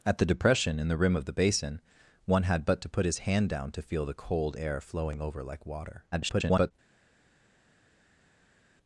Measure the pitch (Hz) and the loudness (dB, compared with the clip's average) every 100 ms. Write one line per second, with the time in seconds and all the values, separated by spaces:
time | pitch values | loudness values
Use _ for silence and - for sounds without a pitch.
0 | - 98 87 87 113 131 - 78 80 80 | 0 2 2 4 4 4 2 0 0 2
1 | 92 90 69 - 95 - 71 76 _ _ | 4 2 0 2 2 2 -4 -10 _ _
2 | - _ - 92 92 85 73 92 80 - | -20 _ 2 2 4 2 2 0 0 0
3 | 90 - - 98 101 73 69 - - 82 | 0 0 0 0 0 -2 -6 -8 -4 -4
4 | 73 71 - 85 76 65 78 69 - 85 | -2 -6 -4 -2 -2 -2 -4 -6 -6 -4
5 | 78 73 76 76 65 73 76 73 80 - | -4 -4 -6 -8 -10 -12 -10 -10 -12 -16
6 | _ 85 - 101 90 92 90 _ _ _ | _ -6 -2 0 2 4 2 _ _ _
7 | _ _ _ _ _ _ _ _ _ _ | _ _ _ _ _ _ _ _ _ _
8 | _ _ _ _ _ _ _ _ | _ _ _ _ _ _ _ _